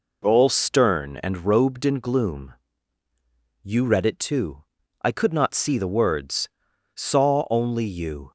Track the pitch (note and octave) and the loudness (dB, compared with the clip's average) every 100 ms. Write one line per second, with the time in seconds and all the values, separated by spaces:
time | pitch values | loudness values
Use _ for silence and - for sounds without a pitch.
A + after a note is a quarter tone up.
0 | _ _ G2+ A#2 C3 - - C#3+ A#2 E2+ | _ _ 4 6 4 2 0 2 4 2
1 | C#2+ C#2 F#2 F#2 F2+ G#2+ C3 B2+ C#3 C#3 | -4 -8 -6 -4 2 2 2 0 -2 -2
2 | B2 B2+ G#2 D2 C2+ - _ _ _ _ | -2 -2 -2 -6 -12 -18 _ _ _ _
3 | _ _ _ _ _ _ G2 A2+ B2 G2+ | _ _ _ _ _ _ -4 -2 2 2
4 | G#2 - - C#3+ F2 C#2+ _ _ _ _ | 2 -2 -4 -2 -4 -8 _ _ _ _
5 | A#2 - A3 D#3 C3+ - - B2+ F#2 G#2 | -4 0 0 2 0 0 -2 -2 0 2
6 | G#2 D2+ C2+ - - _ _ _ _ - | 2 0 -4 -8 -8 _ _ _ _ -14
7 | - C#3 C#3+ C#3+ - A#2 A#2+ A#2 A2 F2 | -2 2 2 0 0 -2 0 -4 -4 -4
8 | E2 D2 C2+ | -6 -8 -10